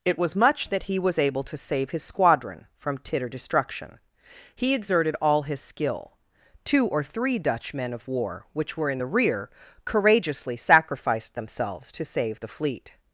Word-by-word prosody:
It 180 Hz, -1 st, +1 dB
was 175 Hz, -1 st, 0 dB
much 260 Hz, +8 st, +3 dB
that 195 Hz, -1 st, -2 dB
he 195 Hz, -1 st, -3 dB
was 185 Hz, -2 st, +1 dB
able 140 Hz, -1 st, +1 dB
to 150 Hz, -, -8 dB
save 135 Hz, -1 st, 0 dB
his 165 Hz, -, +1 dB
squadron 185 Hz, -4 st, +3 dB
from 145 Hz, -1 st, -5 dB
titter 130 Hz, -1 st, -4 dB
destruction. 130 Hz, 0 st, -3 dB, 0.6 s
He 255 Hz, +2 st, +1 dB
exerted 180 Hz, -, +1 dB
all 150 Hz, -1 st, +3 dB
his 145 Hz, -2 st, -1 dB
skill. -, -, -2 dB, 0.5 s
Two 275 Hz, -5 st, +3 dB
or 150 Hz, -6 st, -1 dB
three 245 Hz, -, -2 dB
Dutch 145 Hz, -, -3 dB
men 125 Hz, -3 st, -5 dB
of 120 Hz, -, -11 dB
war, 130 Hz, -2 st, -5 dB
which 155 Hz, +1 st, -5 dB
were 155 Hz, -2 st, -1 dB
in 135 Hz, -2 st, -3 dB
the 125 Hz, -, -4 dB
rear, 240 Hz, -, +1 dB, 0.3 s
courageously 200 Hz, -, +3 dB
sacrificed 140 Hz, -5 st, +4 dB
themselves 110 Hz, -2 st, -4 dB
to -, -, -2 dB
save 110 Hz, -1 st, -2 dB
the 115 Hz, -, -10 dB
fleet. 145 Hz, -3 st, -6 dB
150 Hz, 175 wpm, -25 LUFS, 130-190 Hz, 0.6 s, sacrificed